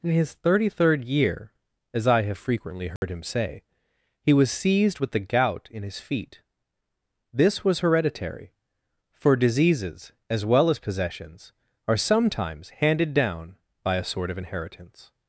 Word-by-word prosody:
In 170 - -2
his 165 -2 +1
thirty 195 +6 +2
third 160 - +2
year 135 -5 0 0.4
(as 115 0 -2
I 120 -3 +5
have 100 -2 -5
frequently 90 -7 -5
heard 95 +2 -8
him 85 -2 -9
say) 80 - -5 0.6
he 150 - +6
was 140 -2 +5
seized 195 - +2
with 135 -1 -3
the 110 - 0
gout 120 +5 0
in 110 -3 -11
his 100 -1 -9
feet. - - -7 0.9
This 195 - +2
was 185 -3 +3
hereditary; 165 -3 -1 0.6
for 140 -2 +3
diseases, 125 - +1 0.2
as 110 -2 -2
well 135 +8 +5
as 155 - 0
possessions, 90 -3 -7 0.3
are 110 0 +2
sometimes 100 - 0
handed 155 +1 +1
down 95 - -1 0.3
by 95 -1 0
a - - -4
sort 90 -1 -4
of 90 - -6
inheritance. 90 -1 -11
120 Hz, 155 wpm, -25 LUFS, -, 0.9 s, he